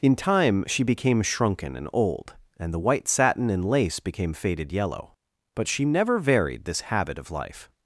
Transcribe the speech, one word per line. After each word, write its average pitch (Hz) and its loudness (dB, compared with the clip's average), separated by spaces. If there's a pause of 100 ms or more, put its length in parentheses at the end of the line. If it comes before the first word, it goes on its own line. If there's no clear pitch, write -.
In 135 6
time 147 2
she - -2
became 120 2
shrunken 95 0
and 69 -8
old 98 0 (240)
and 82 -4
the 82 -2
white 113 0
satin 123 2
and 92 0
lace 104 0
became 85 -4
faded 80 -4
yellow, 92 -4 (420)
but 110 -2
she - -2
never 202 2
varied 107 2
this 87 -4
habit 85 -2
of 69 -14
life. 67 -10 (140)